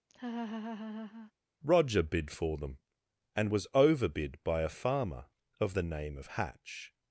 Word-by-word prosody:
Roger 150 Hz, -, +6 dB
bid 80 Hz, -1 st, -2 dB
for 80 Hz, -2 st, -2 dB
them, 70 Hz, -2 st, -9 dB, 0.6 s
and 105 Hz, 0 st, +1 dB
was 105 Hz, -3 st, +1 dB
overbid 85 Hz, -, +5 dB
by 80 Hz, -1 st, +1 dB
a 80 Hz, -, +1 dB
farmer 95 Hz, -, -2 dB, 0.3 s
of 105 Hz, -2 st, 0 dB
the 95 Hz, -2 st, +1 dB
name 75 Hz, -3 st, -6 dB
of 70 Hz, -, -13 dB
Hatch. -, -, -6 dB
85 Hz, 125 wpm, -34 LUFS, 75-105 Hz, 0.6 s, Roger